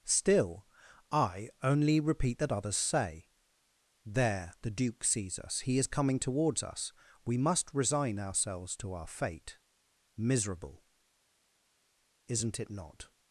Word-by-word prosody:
"Still 100 - +4 0.4
I 100 +5 +1
only 150 +3 +5
repeat 150 -6 0
that 150 -3 0
others 100 -1 -1
say. 80 +1 0 0.8
There, 100 -6 0
the 115 - -5
duke 120 +2 -3
sees 95 -7 +2
us; - - -3
he 130 0 0
is 135 -2 +3
coming 135 -1 +1
towards 150 +5 +1
us; - - -6 0.3
we 120 +1 0
must 160 +5 +2
resign 140 -5 +1
ourselves 95 -2 -1
to 95 -2 -8
our 85 -3 -10
fate, - - -7 0.6
miserable, 105 - -1 1.4
isn't 115 -4 -1
it - - -7
not? 95 -9 -14
115 Hz, 125 wpm, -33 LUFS, 95-135 Hz, 1.4 s, only